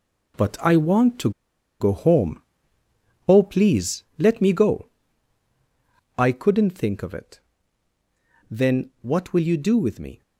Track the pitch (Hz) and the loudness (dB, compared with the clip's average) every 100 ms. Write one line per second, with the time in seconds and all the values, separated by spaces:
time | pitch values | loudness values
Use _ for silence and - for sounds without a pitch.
0 | _ _ _ - 202 - 165 165 156 202 | _ _ _ -4 -4 -2 0 2 2 2
1 | 240 240 117 - _ _ _ _ 101 92 | 2 0 -6 -6 _ _ _ _ -2 0
2 | 160 170 85 - _ _ _ _ _ _ | 2 2 0 -8 _ _ _ _ _ _
3 | _ _ - 196 196 180 208 113 85 - | _ _ 4 4 4 0 2 2 -2 -10
4 | _ - 196 - 190 180 214 - - _ | _ -2 0 2 -2 2 0 0 -10 _
5 | _ _ _ _ _ _ _ _ _ _ | _ _ _ _ _ _ _ _ _ _
6 | _ - 127 127 208 202 202 180 110 101 | _ -2 -2 0 0 0 -2 -2 -6 -4
7 | 92 - - - _ _ _ _ _ _ | -10 -12 -16 -20 _ _ _ _ _ _
8 | _ _ _ _ _ 110 131 127 - _ | _ _ _ _ _ -2 0 0 -4 _
9 | 120 165 180 180 165 170 151 233 131 85 | -6 -6 -2 -2 0 -2 0 0 -2 -6
10 | 69 - _ | -16 -16 _